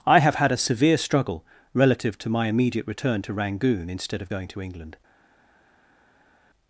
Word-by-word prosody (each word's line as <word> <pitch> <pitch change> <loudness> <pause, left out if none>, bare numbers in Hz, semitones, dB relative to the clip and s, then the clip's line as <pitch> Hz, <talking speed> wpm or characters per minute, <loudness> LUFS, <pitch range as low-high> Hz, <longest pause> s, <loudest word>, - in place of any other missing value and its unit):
I - - +9
have 150 -1 +4
had 140 -2 +3
a 125 - 0
severe 145 +7 +3
struggle 130 - -1 0.3
relative 125 -5 +3
to - - -7
my 115 0 0
immediate 115 0 0
return 110 0 -3
to 105 - -8
Rangoon 100 -2 -2
instead 95 +3 -7
of 100 0 -12
going 95 -3 -7
to 100 - -11
England. 85 -4 -13
110 Hz, 160 wpm, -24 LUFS, 95-125 Hz, 0.3 s, I